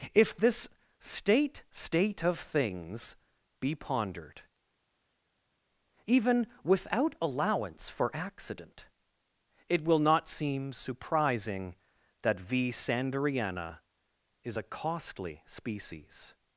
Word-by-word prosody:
If 220 0 +7
this 235 +1 +3 0.3
state 265 +8 +2
state 185 +2 0
of 175 0 +2
things 105 - -3 0.4
be 140 +4 -1
pondered, 95 - -5 1.6
even 245 0 +5 0.2
without 225 - +3
allowance - - -1
for - - -1
accident, - - -9 0.8
it 175 -3 +2
will 165 -1 +6
not 160 +2 +5
seem 135 -3 -3
surprising 115 - -1 0.5
that - - +2
V. 125 +7 0
Sanderiana 125 - -1 0.7
is 120 -2 -5
a 110 - -2
costly 95 - -6
species. 85 - -9
135 Hz, 90 wpm, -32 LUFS, 105-170 Hz, 1.6 s, If